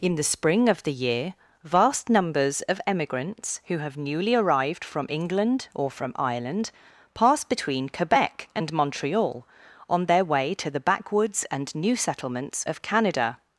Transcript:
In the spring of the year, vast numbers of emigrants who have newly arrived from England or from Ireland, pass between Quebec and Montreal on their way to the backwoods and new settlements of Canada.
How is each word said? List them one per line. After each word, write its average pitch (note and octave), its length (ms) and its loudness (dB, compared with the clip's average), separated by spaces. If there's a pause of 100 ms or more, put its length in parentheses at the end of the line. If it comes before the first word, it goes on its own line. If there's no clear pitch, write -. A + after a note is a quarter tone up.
In F3+ 140 2
the D3+ 80 0
spring F#3+ 440 2
of G#3 140 2
the D3+ 120 -2
year, B2+ 420 -2 (280)
vast F#3 460 2
numbers D3+ 540 2
of F#3+ 240 -2
emigrants D#3+ 800 -4
who F3 100 -2
have D3 200 -6
newly D3+ 360 -2
arrived E3 500 2
from C#3+ 280 -4
England F#3+ 640 0
or C#3 160 -2
from B2+ 240 -6
Ireland, C3 560 -2 (420)
pass C4 300 4
between C3+ 440 -2
Quebec - 680 0
and D3+ 180 -4
Montreal D3 720 0 (420)
on F3 200 0
their F3 180 4
way D3+ 300 0
to - 160 -6
the C#3+ 80 -2
backwoods G#3 720 0
and C#3 240 -4
new F#3+ 200 0
settlements C3 720 -4
of - 160 -6
Canada. D#3+ 580 0 (180)